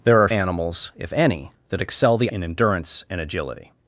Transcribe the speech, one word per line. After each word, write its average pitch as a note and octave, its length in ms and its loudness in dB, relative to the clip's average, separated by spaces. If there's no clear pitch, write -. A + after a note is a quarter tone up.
There A#2 160 6
are G2+ 100 6
animals, F2 680 -2
if - 160 -10
any, G#2 400 0
that - 120 -4
excel A#2 360 2
the A2+ 120 0
in G2 160 -4
endurance F2 680 -2
and F2+ 120 -6
agility.'" D2 540 -8